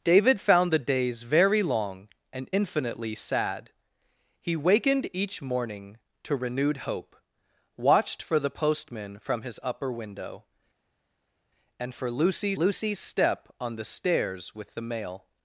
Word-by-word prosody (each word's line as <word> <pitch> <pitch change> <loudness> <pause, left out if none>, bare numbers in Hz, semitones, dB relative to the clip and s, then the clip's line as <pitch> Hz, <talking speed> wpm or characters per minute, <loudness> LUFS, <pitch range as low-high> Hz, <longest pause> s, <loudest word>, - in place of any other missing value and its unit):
David 200 +6 +6
found 180 -3 +5
the 160 - +5
days 125 -3 -1
very 180 - +4
long 105 - -3 0.3
and 130 0 -8
infinitely 130 - -2
sad. - - +1 0.7
He 170 - -2
wakened 215 - +3
each 195 -2 -2
morning 110 -6 -5 0.3
to 145 - -1
renewed 135 +3 -1
hope, - - -7 0.6
watched - - +3
for 155 - +1
the 140 -1 -2
postman 115 -11 -3
from 110 +2 -4
his 120 -3 -6
upper 130 +1 -4
window, 110 -5 -9 1.4
and 125 0 -7
for 125 -2 -4
Lucy's 190 - +2
Lucy's 200 +3 +1
step - - +3
on 120 -2 -5
the 110 -1 -7
stairs 95 - 0
with 105 -1 -13
the 115 - -7
mail. 110 -5 -7
130 Hz, 135 wpm, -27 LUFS, 115-175 Hz, 1.4 s, David